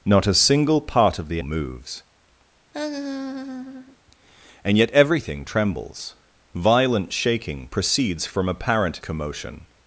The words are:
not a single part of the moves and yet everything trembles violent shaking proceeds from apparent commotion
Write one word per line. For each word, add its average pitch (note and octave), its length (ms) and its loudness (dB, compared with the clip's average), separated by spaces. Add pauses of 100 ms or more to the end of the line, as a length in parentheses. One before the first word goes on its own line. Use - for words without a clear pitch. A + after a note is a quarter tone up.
not G2 220 6
a G2 60 2
single D3 480 4
part A2 360 4
of E2 100 -8
the E2 140 -4
moves C2+ 600 -6 (2500)
and G#2 140 2
yet A2+ 140 4
everything C#3+ 520 2
trembles F#2 720 -4 (380)
violent A2 580 2
shaking E2 560 -4
proceeds F#2+ 560 -2
from F#2 240 -2
apparent F#2 500 -2
commotion D#2 680 -8 (200)